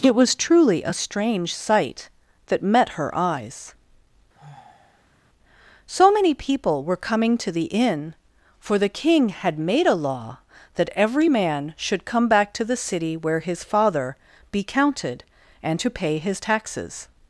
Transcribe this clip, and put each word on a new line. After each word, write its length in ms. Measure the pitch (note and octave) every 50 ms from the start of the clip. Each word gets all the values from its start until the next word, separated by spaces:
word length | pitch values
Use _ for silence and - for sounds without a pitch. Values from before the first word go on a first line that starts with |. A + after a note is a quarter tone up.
| -
It 120 | C4+ A3
was 180 | A#3 B3+ A#3 -
truly 480 | - - - E4 E4+ E4 A#3+ F3 C#3+
a 120 | - - F3+
strange 600 | - - - - G3+ G#3 A#3+ A3+ F#3 F3 E3 -
sight 560 | - - - G#3+ G#3 D#3+ - - - - - _ _ _ _ _ _ _
that 160 | - G3 - D#3+
met 340 | F#3+ G#3+ B3 A3 - -
her 180 | - D3 - -
eyes. 600 | - F3+ F3+ D#3+ C3+ G#2+ A2+ - - - - - _ _ _ _ _ _ _ _ _ _ _ _ _ D3+ D3 C#3 - - - - _ _ _ _ _ _ _ _ _ _ _ _ _ _ _ _ _ _ - - _ _
So 240 | - - - F4+ G4
many 240 | G#4 G#4+ G4 E4+ C#4+
people 480 | - - - C#4 C4+ - F#3+ D#3 C#3 C#3
were 140 | E3 F3+
coming 420 | - - - A3+ A3 A3+ A3+ A#3+ A#3
to 120 | - G3+
the 140 | E3 E3+ D#3+
inn, 480 | - - G#3 B3+ A#3+ E3+ D3 D3 E3 D#3 _ _ _ _ _ _ _ _ _
for 180 | - - G#3
the 120 | G3+ G3+ G3
King 400 | - - - D#4 E4+ D#4 B3+ G#3
had 280 | F3 - - F3+ D#3
made 300 | D3+ D#3 E3+ G#3 D4+ F4+
a 80 | F4 A3+
law 440 | E3+ D3 C3+ C3 B2 A2+ A#2 A#2 - _ _ _ - - _ _
that 160 | - E3+ - -
every 340 | F#3 G#3 A3 B3 D4 D#4 E4
man 460 | C#4 A3 F#3 E3 D3+ C#3+ C#3+ D#3 D#3+ -
should 260 | - - G#3 F3 _
come 240 | - - A#3 A#3+ A3+
back 240 | A3+ G#3 G#3 G#3 -
to 120 | - A3+
the 100 | G#3+ B3
city 400 | A#3+ - - G3 E3+ E3 D#3+ D#3+
where 240 | D#3+ D#3+ D#3+ D#3+ D#3+
his 240 | D#3+ F3+ F3 - -
father 540 | - - G#3 A3 G#3+ E3+ C#3+ B2+ B2+ C3+ _ _ _ _ _ _ _
be 100 | - G3+
counted 640 | G3 - - C4+ C#4+ D4 C#4 - - C#3+ B2 B2 - _ _ _ _ _ _ _
and 180 | - D3+ D#3+
to 140 | E3+ - B3
pay 260 | A#3+ - F#3+ D#3 D#3
his 240 | D#3 D3+ G3+ F#3+ -
taxes. 680 | - - G#3+ A3 - - - B2 F2 - - - - - _ _ _